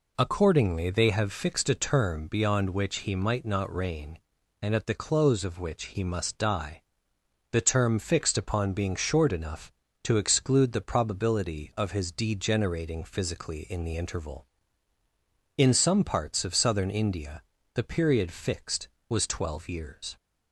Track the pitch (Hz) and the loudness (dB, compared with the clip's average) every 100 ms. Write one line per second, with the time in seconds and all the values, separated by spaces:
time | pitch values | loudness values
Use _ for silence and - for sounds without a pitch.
0 | _ - - - 202 156 101 82 87 95 | _ -4 -2 4 6 6 4 2 0 4
1 | 113 101 101 - 180 - - 123 - 143 | 4 4 -2 -2 -4 -2 -2 -2 2 2
2 | 98 80 78 104 107 101 98 92 98 - | 2 -2 -4 0 2 2 2 0 -2 -2
3 | - 95 101 123 120 98 95 85 92 80 | -4 0 0 0 -2 -2 -2 -2 -4 -4
4 | 73 80 _ _ _ _ 104 110 - 110 | -10 -14 _ _ _ _ -2 -2 -2 -6
5 | - 156 151 110 95 87 87 76 - - | 0 4 4 4 -2 -4 -8 -8 -8 -4
6 | 92 87 - - 107 95 78 78 _ _ | -2 -2 -6 -2 -2 -2 -4 -14 _ _
7 | _ _ _ _ _ 117 - 131 120 110 | _ _ _ _ _ 0 4 4 4 2
8 | - 165 - - - 107 98 95 98 92 | 2 0 2 -2 -2 -2 0 0 -2 -2
9 | - 156 156 87 78 82 - _ _ _ | 0 2 2 0 -6 -10 -14 _ _ _
10 | - 110 95 - - 135 131 113 - 123 | 0 0 2 0 4 4 4 0 0 0
11 | 113 95 113 110 90 78 78 - 101 104 | 0 0 0 0 -2 -6 -8 -4 -2 -2
12 | 87 - 110 101 - 107 101 82 80 80 | -4 -4 -4 -2 0 2 2 -2 -6 -8
13 | 80 - 87 82 - 78 - 90 82 82 | -6 -6 -4 -6 -8 -10 -8 -6 -4 -4
14 | 87 90 76 67 - _ _ _ _ _ | -4 -6 -8 -14 -16 _ _ _ _ _
15 | _ _ _ _ _ - 131 117 - 202 | _ _ _ _ _ 4 6 6 4 4
16 | 175 87 78 - 95 - 123 101 95 104 | 2 0 -2 -6 -2 0 2 2 0 0
17 | 107 90 73 76 _ _ _ - - - | 0 -2 -8 -14 _ _ _ -6 -4 0
18 | 160 123 87 - - - - - - _ | 4 4 2 -4 -6 -6 -6 -8 -8 _
19 | _ 110 - - 90 78 - 85 76 - | _ -2 -2 -4 -6 -6 -8 -8 -8 -12
20 | - - _ _ _ | -14 -14 _ _ _